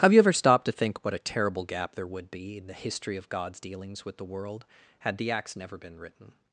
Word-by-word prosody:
Have 190 0 +10
you 220 - +10
ever 205 -4 +11
stopped 125 -5 +7
to - - +2
think 110 -2 -3
what - - -1
a - - -3
terrible 95 -3 -1
gap 90 -1 -5
there 95 - -7
would 90 0 -11
be 95 +3 -11
in 100 - -15
the 95 - -13
history 105 -2 -5
of 95 - -13
God's 90 0 -6
dealings 95 +1 -12
with 100 - -10
the - - -12
world 100 +4 -9 0.4
had - - -2
the 115 +2 -3
'Acts' 110 -3 -3
never 95 +1 -12
been 85 -3 -17
written? - - -18
95 Hz, 255 wpm, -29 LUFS, 95-105 Hz, 0.4 s, ever